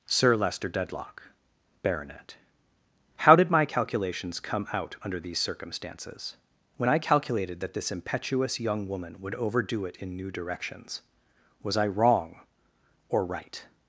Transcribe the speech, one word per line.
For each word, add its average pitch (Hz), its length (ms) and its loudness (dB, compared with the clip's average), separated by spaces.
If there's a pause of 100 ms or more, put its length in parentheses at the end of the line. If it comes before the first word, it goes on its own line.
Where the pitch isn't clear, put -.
"Sir 123 280 6
Leicester 101 320 -2
Dedlock, - 600 -6 (540)
Baronet, 76 540 -4 (800)
how 156 180 12
did 170 160 4
my 156 140 4
calculations 98 720 -2
come - 340 -4
out 90 300 -4
under 92 160 -4
these 85 200 -6
circumstances? - 1000 -8 (400)
When 123 120 0
I 147 120 4
calculated 104 600 0
that 92 140 -6
this - 180 -4
impetuous 127 680 -2
young 107 280 -2
woman 90 320 -6
would 95 160 -6
overdo 107 480 0
it 90 140 -8
in 92 180 -8
new 92 160 -8
directions, 90 720 -8 (600)
was 101 140 -2
I 104 120 4
wrong 98 520 4 (720)
or 101 160 2
right? - 400 -10 (220)